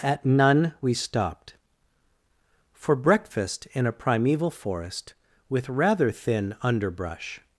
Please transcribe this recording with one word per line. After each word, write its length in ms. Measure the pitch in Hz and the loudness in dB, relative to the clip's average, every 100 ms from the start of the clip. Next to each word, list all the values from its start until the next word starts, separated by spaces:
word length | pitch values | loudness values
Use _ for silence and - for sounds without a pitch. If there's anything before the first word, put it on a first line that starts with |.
At 220 | 143 143 | -2 -2
none 480 | 135 135 135 143 165 - | 2 4 6 4 2 -2
we 120 | 131 | -2
stopped 600 | 120 - 120 92 - - _ _ _ _ _ _ _ _ _ _ _ _ | -2 -2 -2 -4 -6 -20 _ _ _ _ _ _ _ _ _ _ _ _
for 220 | _ - | _ 0
breakfast 720 | 139 143 208 - - 92 - - | 2 4 2 0 -6 -4 -6 -8
in 120 | 135 | -2
a 60 | 120 | -2
primeval 580 | - - 113 123 151 170 | -2 -2 0 2 0 -2
forest 640 | - 107 87 87 - - _ _ _ _ | -6 -6 -6 -6 -12 -16 _ _ _ _
with 180 | 131 131 | -4 -2
rather 420 | 127 180 208 123 | 0 2 2 0
thin 460 | - - 110 101 104 | 0 -2 -2 -2 -4
underbrush. 800 | 123 117 101 87 87 82 - - _ | -2 0 -2 -4 -8 -8 -14 -16 _